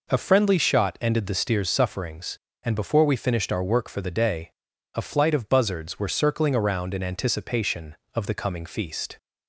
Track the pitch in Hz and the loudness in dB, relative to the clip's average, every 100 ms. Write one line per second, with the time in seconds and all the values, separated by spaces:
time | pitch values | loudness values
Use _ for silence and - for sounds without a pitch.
0 | _ 127 - 196 208 185 - 127 98 - | _ -2 4 4 6 2 4 2 2 0
1 | 117 113 98 95 - 107 95 - 127 - | 0 0 0 -4 0 0 0 0 0 0
2 | 85 80 - - _ _ 120 107 101 151 | -8 -8 -12 -14 _ _ -2 -2 2 4
3 | 151 135 - 117 - 92 92 120 - - | 4 2 0 0 0 -2 0 0 0 -6
4 | 90 87 113 85 80 _ _ _ _ - | -4 0 0 -2 -8 _ _ _ _ -8
5 | - 143 156 151 107 131 107 85 78 - | -2 0 2 0 2 2 2 -4 -6 -4
6 | 98 - 147 - 151 127 104 92 92 95 | -4 0 0 2 0 2 2 0 -2 -2
7 | 92 92 127 - - 117 101 85 80 - | -2 -2 -2 -2 -2 -2 -2 -4 -8 -14
8 | _ - 101 110 101 87 82 - 85 - | _ -4 -2 -2 -2 -4 -6 -6 -6 -6
9 | - - _ _ | -10 -12 _ _